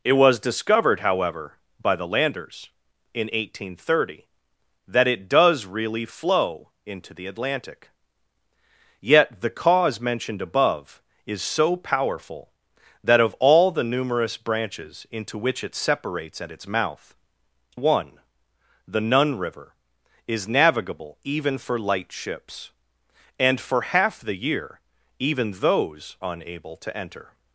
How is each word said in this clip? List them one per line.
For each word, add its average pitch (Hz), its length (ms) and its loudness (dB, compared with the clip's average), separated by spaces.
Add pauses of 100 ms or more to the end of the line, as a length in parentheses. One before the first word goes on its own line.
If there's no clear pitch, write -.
It 127 100 2
was 135 260 8
discovered, 127 600 2
however, 87 520 -2 (260)
by 98 160 0
the 87 120 -8
Landers, 101 640 -4 (440)
in 110 180 -6
eighteen 104 440 -8
thirty, 131 500 -4 (640)
that 123 200 4
it 98 220 -4
does 147 380 4
really 110 380 -6
flow 127 640 -4 (180)
into 95 260 -14
the 90 140 -12
Atlantic; 117 640 -8 (1080)
yet 127 400 4
the 117 100 -2
cause 170 480 2
mentioned 117 420 -4
above 87 640 0 (240)
is 104 160 -6
so 165 320 0
powerful, 113 760 -4 (540)
that 117 160 6
of 113 160 4
all 165 360 6
the 156 120 -2
numerous 120 540 -2
branches 107 760 -6
into 110 260 -8
which 120 280 -4
it 98 100 -10
separates 87 680 -4
at 82 100 -10
its - 160 -16
mouth, 98 460 -4 (600)
one 123 460 0 (680)
(the 98 140 -2
Nun 131 360 2
River) 80 380 -8 (540)
is 110 180 -2
navigable 107 760 0
even 139 340 -4
for 120 180 -6
light 101 360 -2
ships, - 580 -12 (680)
and 131 240 2
for 127 200 0
half - 400 0
the 107 160 -6
year 95 420 -6 (400)
even 127 320 -2
those 98 720 -2
unable 85 540 -8
to - 200 -12
enter.) - 360 -12 (220)